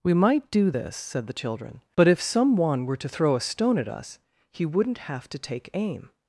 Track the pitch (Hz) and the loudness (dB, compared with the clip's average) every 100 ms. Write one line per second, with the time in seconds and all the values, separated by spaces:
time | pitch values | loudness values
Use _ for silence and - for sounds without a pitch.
0 | 180 175 202 294 - 208 196 131 85 - | 2 4 4 2 0 2 2 0 -6 -12
1 | - 131 110 - 120 113 117 - _ - | -6 -6 -6 -6 -6 -6 -10 -16 _ 4
2 | 170 175 - 233 269 214 165 131 127 135 | 6 6 2 2 4 4 2 0 -2 -4
3 | 139 - 156 127 - - 233 214 104 - | -6 0 2 2 -2 -2 0 0 -2 -8
4 | - - _ _ _ - 165 175 226 240 | -14 -20 _ _ _ -6 -2 0 0 -4
5 | - 131 - 143 - 123 - - 214 123 | -8 -10 -10 -14 -8 -10 -6 -6 -6 -6
6 | - _ | -12 _